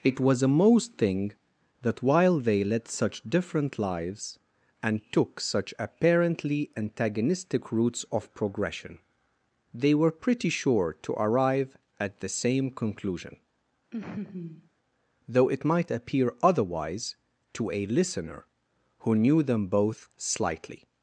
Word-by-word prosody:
It 130 0 +2
was 130 -1 +4
a 135 - +4
most 220 - +5
thing 100 +2 0 0.5
that 115 -2 -2
while 165 +6 +5
they 110 -6 +2
led 110 +3 -2
such 110 -3 -3
different 155 +2 -1
lives 95 -1 -5 0.4
and 110 -1 -1
took - - +1
such - - -2
apparently 165 -3 +1
antagonistic 115 - -2
routes 115 +1 0
of - - -4
progression, - - -5 0.7
they 140 +5 +3
were 160 +2 +4
pretty 205 +5 0
sure 160 - +1
to - - -4
arrive 130 +4 +1 0.2
at 100 0 -5
the 95 - -7
same 130 +6 0
conclusion, 105 -7 -6 1.9
though 125 +2 +4
it 135 +1 -4
might 170 +2 +2
appear 125 +1 -1
otherwise 95 - +1 0.4
to - - -4
a 100 -1 -3
listener 120 - -2 0.5
who 115 -1 +1
knew 140 +9 +5
them 120 -8 0
both 105 +4 0
slightly. - - -3
125 Hz, 125 wpm, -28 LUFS, 105-155 Hz, 1.9 s, most